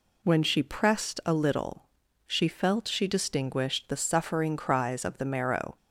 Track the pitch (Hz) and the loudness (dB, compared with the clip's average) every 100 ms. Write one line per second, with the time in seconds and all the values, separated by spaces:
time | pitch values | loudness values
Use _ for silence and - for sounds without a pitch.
0 | _ _ 180 165 156 - 135 - 214 214 | _ _ 2 4 4 0 0 2 2 2
1 | - - - 160 147 135 50 - _ _ | -2 -4 0 2 2 0 -4 -10 _ _
2 | _ _ _ - 165 - 185 208 - - | _ _ _ 0 0 2 0 0 -2 -2
3 | 196 196 - 143 131 131 131 - - 139 | 0 0 -2 -2 -2 -2 -2 -4 -6 -4
4 | - 165 - 165 160 151 - 131 123 127 | 0 0 0 -2 0 -2 0 0 0 -4
5 | - - 135 135 127 113 - - _ | -6 -4 -4 -2 -2 -2 -4 -12 _